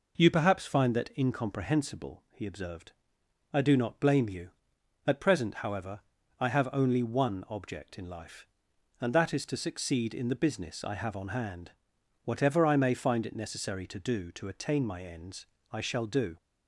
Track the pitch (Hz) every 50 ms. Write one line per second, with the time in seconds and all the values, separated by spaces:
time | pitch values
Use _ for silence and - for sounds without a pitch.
0 | _ _ _ - 170 165 - 170 147 190 190 - - - - 139 131 123 110 117
1 | - - - - 135 127 120 - 117 104 - 107 90 92 151 151 139 - - 85
2 | - 67 - - _ _ _ - 110 101 92 98 95 87 85 80 - - _ _
3 | _ _ _ _ _ _ _ _ _ _ - 143 131 143 143 131 117 107 - _
4 | - 143 143 143 123 107 92 90 87 92 _ _ _ _ _ _ _ _ _ _
5 | _ - 139 - - 196 190 160 120 101 - - - 107 101 98 90 95 101 104
6 | _ _ _ _ _ _ _ _ 127 123 117 143 131 127 - 139 135 127 123 123
7 | 120 113 113 131 135 120 98 95 92 - 107 101 92 - 92 78 - _ - -
8 | 92 87 87 85 82 - - - - _ _ _ _ _ _ _ _ _ _ _
9 | 120 120 123 165 165 160 156 139 - - 131 - - 170 - - - - 143 123
10 | 113 110 - - 127 117 131 - - 151 - - 87 80 - - - - 104 92
11 | - 113 98 98 95 95 98 127 117 104 90 85 85 - _ _ _ _ _ _
12 | _ _ _ _ _ 120 117 - 143 143 139 170 165 151 147 139 135 127 123 -
13 | - 135 120 117 110 113 - 110 107 - - 104 - - 101 95 92 - - 98
14 | - - 120 104 90 85 - - - 98 95 _ - - 151 147 131 107 92 90
15 | 92 90 82 82 85 92 - - - _ _ _ _ _ - 110 107 - - 123
16 | 117 107 107 139 117 90 82 - _ _ _ _ _